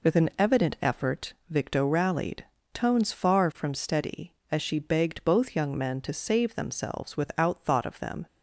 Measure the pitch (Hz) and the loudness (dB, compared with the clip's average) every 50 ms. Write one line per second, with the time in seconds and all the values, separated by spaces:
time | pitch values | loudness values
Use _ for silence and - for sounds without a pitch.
0 | - 160 - 175 165 - - - 196 214 262 240 175 151 - - - 131 120 - | 2 4 4 4 2 2 2 0 2 4 4 4 4 2 0 0 -2 -2 -2 0
1 | - 131 135 - - - - _ _ _ 160 147 135 - - 143 139 139 151 165 | -2 -2 -2 -4 -8 -16 -16 _ _ _ -2 -2 -2 0 0 0 2 2 2 2
2 | 180 190 175 143 - - - - - _ _ _ _ _ _ - - 240 247 240 | 2 0 0 -2 -4 -6 -8 -10 -14 _ _ _ _ _ _ -2 0 2 2 2
3 | 214 - - - - 180 190 196 185 160 - - - 143 139 - - - 165 151 | 2 0 -2 0 2 2 4 4 2 2 0 -2 -4 -4 -4 -4 -4 -2 -2 -2
4 | - - - - 175 - _ _ _ _ - 156 - - 156 151 147 _ 160 160 | -2 -4 -8 -10 -12 -14 _ _ _ _ -4 -4 -2 -2 -4 -4 0 _ 2 2
5 | 165 165 - - _ 160 175 226 254 - - 165 151 143 139 135 135 127 131 135 | 2 0 -2 -2 _ 4 4 4 2 0 -2 -2 -2 -2 -2 -4 -4 -4 -4 -4
6 | - - 156 - - - 214 233 240 226 - - - - - - - - - - | -6 -6 -8 -8 -2 0 0 0 0 0 -2 -6 -6 -6 -6 -6 -6 -6 -6 -8
7 | - - - - 147 - - - 165 175 - _ _ - 139 123 - - - - | -8 -8 -4 -6 -4 -4 -2 0 0 0 0 _ _ 0 0 0 0 -4 -8 -8
8 | - - - - 170 _ _ _ | -8 -8 -8 -8 -10 _ _ _